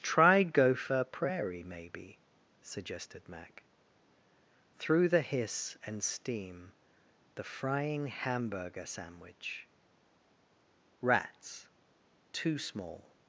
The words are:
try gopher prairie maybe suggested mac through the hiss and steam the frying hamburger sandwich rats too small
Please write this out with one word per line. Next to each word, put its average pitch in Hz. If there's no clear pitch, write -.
try 185
gopher 131
prairie 127
maybe 90
suggested -
mac 82
through 170
the 170
hiss -
and 107
steam 92
the 101
frying 143
hamburger 101
sandwich 87
rats -
too 160
small -